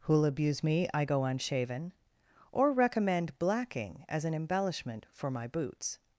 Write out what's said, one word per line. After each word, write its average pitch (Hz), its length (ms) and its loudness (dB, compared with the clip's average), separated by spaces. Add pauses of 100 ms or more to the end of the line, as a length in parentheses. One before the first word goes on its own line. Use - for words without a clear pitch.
Who'll 151 240 4
abuse 147 380 0
me 160 300 2
I 147 120 2
go 139 200 2
unshaven, 131 680 -2 (600)
or 285 200 4
recommend 202 680 2
blacking 170 720 -2
as 156 160 -2
an 160 100 0
embellishment 160 800 -4
for - 180 -6
my 120 160 -4
boots - 540 -6 (180)